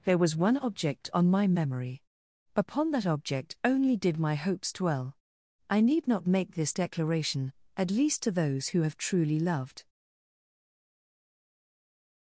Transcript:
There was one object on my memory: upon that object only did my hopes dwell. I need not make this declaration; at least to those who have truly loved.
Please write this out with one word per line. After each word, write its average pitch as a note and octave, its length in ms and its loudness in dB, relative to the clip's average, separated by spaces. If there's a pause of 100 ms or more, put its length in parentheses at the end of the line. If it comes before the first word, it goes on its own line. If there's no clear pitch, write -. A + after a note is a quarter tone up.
There F3+ 140 4
was E3 180 2
one G3+ 220 2
object G3+ 560 -4
on F3+ 160 4
my G3 180 4
memory: C3 540 -2 (540)
upon D4+ 360 0
that B3 140 0
object D3 580 -4
only C4 320 2
did F3 240 0
my D3+ 160 0
hopes F3 380 -4
dwell. C#3 420 -4 (540)
I G#3 120 4
need C#4+ 260 2
not G3+ 180 0
make F3+ 300 0
this D#3 180 -2
declaration; D#3+ 840 -2 (220)
at F#3 160 -2
least C#4+ 320 0
to A#3 80 0
those C#3+ 380 -2
who F3 120 0
have D#3 160 -2
truly D#3 420 0
loved. D3+ 440 -4 (2500)